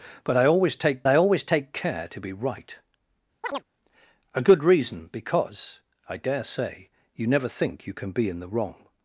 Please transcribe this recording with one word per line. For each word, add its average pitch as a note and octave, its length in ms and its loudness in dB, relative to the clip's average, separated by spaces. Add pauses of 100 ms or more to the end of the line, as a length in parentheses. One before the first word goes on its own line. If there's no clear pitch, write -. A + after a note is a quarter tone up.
(240)
"But C3 120 0
I B2+ 120 6
always E3+ 280 4
take C#3 320 0
I C3+ 120 6
always F#3 260 4
take D3 300 0
care A2+ 360 -6
to - 120 -14
be G2 120 -10
right." A2+ 440 -8 (1600)
"A C3 80 -2
good D3 220 6
reason D#3 500 2
because, - 680 -4 (300)
I F#2 80 -8
dare C3 260 -4
say, - 460 -8 (240)
you A2 120 -6
never C3 220 2
think - 400 -4
you G2+ 60 -10
can G2 180 -10
be A2 160 0
in F2 140 -6
the F2+ 80 -12
wrong." G#2 400 -6 (160)